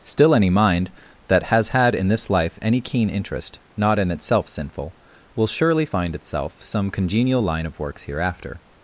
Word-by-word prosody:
Still 155 +2 +5
any 100 -5 +4
mind, 90 -2 +2 0.4
that - - +4
has 115 -1 +2
had 125 0 +3
in 95 - -1
this 110 +3 +2
life 90 -4 0
any 115 +3 +1
keen 115 -3 -1
interest, 100 0 -6 0.2
not 105 0 +2
in 95 -3 0
itself 85 - +1
sinful, 75 -2 -4 0.4
will 110 - +2
surely 160 +5 +1
find 90 - -3
itself - - -6
some 100 -2 -2
congenial 115 +7 0
line 80 -5 -2
of 80 - -11
works - - -7
hereafter. 90 +5 -6
105 Hz, 175 wpm, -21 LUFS, 90-115 Hz, 0.4 s, Still